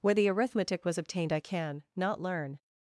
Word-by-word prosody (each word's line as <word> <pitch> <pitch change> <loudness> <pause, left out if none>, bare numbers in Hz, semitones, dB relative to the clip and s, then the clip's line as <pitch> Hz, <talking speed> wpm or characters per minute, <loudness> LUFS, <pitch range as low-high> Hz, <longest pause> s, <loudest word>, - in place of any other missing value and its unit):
Where 205 0 +5
the 205 -1 +6
arithmetic 195 -4 +1
was 175 -1 0
obtained 170 0 -2
I 155 - +3
can 155 -3 -4
not 190 +1 0
learn. 155 -6 -3
180 Hz, 190 wpm, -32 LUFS, 160-200 Hz, -, the